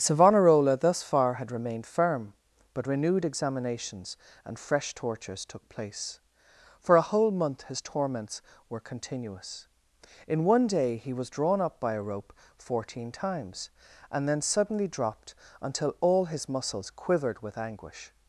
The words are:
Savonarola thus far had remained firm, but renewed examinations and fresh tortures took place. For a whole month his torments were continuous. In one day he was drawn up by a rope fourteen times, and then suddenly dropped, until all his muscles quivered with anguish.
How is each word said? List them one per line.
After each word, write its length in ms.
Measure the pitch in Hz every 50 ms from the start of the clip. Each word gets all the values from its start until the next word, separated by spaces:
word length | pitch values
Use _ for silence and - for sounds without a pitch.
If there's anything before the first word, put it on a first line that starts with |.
Savonarola 760 | - - 156 151 175 196 214 208 185 170 156 151 143 139 135
thus 260 | 131 - 170 180 - -
far 320 | - - 143 127 123 123
had 160 | 123 131 117
remained 340 | 123 120 117 120 117 113 113
firm, 480 | - - - 170 175 156 127 110 101 - _ _ _ _ _ _ _ _
but 140 | 131 123
renewed 400 | 131 139 139 147 170 185 190 175
examinations 880 | 160 139 - 151 139 135 131 123 123 120 113 - - 113 95 90 - - _ - - - - _
and 120 | 107 113
fresh 360 | - - - 147 143 - - -
tortures 500 | - - 120 110 - - - 95 - -
took 240 | - - 113 _
place. 540 | _ - - 110 101 - - - - - - _ _ _ _ _ _ _ - - - - _
For 160 | - - 175
a 120 | 165 156
whole 240 | - 208 214 226 220
month 320 | 196 180 165 143 131 - -
his 180 | - 131 -
torments 600 | _ - - 147 143 139 127 117 107 104 - - _ - - - _ _
were 100 | 120 113
continuous. 880 | _ - 131 117 - - 135 127 120 107 95 92 - - - - - _ _ _ _ _ _ _ - _ - - -
In 200 | - 160 156 160
one 220 | 185 226 247 254
day 280 | 220 202 165 131 123 117
he 160 | 113 - 135
was 180 | 127 123 127 -
drawn 300 | - 135 147 170 196 196
up 220 | 180 156 - _
by 140 | 131 117 110
a 60 | 107
rope 300 | 101 104 101 101 - - - _ - - _
fourteen 560 | _ - - 123 113 107 - - 123 117 120
times, 600 | 117 - - 196 185 160 113 92 92 - - - _ _ - - - - - _
and 160 | - 143 143
then 140 | 143 151 151
suddenly 480 | 147 - - 208 208 - 220 208 208
dropped, 480 | 180 - - 123 110 107 _ _ - - _ - - - -
until 380 | - 135 131 - 156 139 - _
all 240 | - 180 185 190 185
his 240 | 165 156 143 -
muscles 420 | - 131 131 - - - 101 95 -
quivered 520 | _ - - - 180 165 143 120 104 -
with 160 | - 104 -
anguish. 560 | 113 110 113 110 98 - 80 - - - - _ _ _